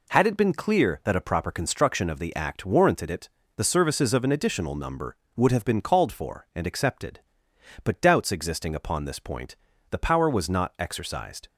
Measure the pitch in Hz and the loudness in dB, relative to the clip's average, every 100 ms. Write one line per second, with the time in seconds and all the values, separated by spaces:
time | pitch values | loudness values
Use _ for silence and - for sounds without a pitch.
0 | _ 151 202 - 202 - - 214 110 76 | _ 4 4 2 0 2 0 2 2 2
1 | - 90 - 85 - - 82 - 143 - | 0 -2 0 -2 -2 -6 -6 0 0 2
2 | 87 73 85 - 76 - 95 131 185 87 | -4 -4 -6 -4 -6 -8 0 4 4 2
3 | 80 85 - _ _ - 104 175 160 143 | -4 -8 -10 _ _ -4 0 2 2 2
4 | 131 127 131 147 226 - 78 71 67 - | 2 2 2 0 0 -2 -4 -6 -8 -8
5 | 62 - _ - 123 123 127 110 - 185 | -10 -12 _ 2 2 4 0 -2 2 2
6 | 165 - 65 - _ - 85 - 135 - | 2 -2 -10 -10 _ -6 -6 -2 -2 -2
7 | - - _ _ _ _ - - - - | -14 -14 _ _ _ _ -20 -6 -6 4
8 | 175 156 - 90 85 80 82 78 - 78 | 6 6 2 -4 -4 -4 -4 -4 -4 -4
9 | 71 65 - 62 64 - _ _ _ - | -4 -8 -8 -8 -10 -16 _ _ _ -4
10 | - 165 160 113 85 92 90 - 87 - | 0 2 4 2 0 0 -2 -4 -6 -6
11 | 82 73 50 - - | -8 -10 -10 -16 -18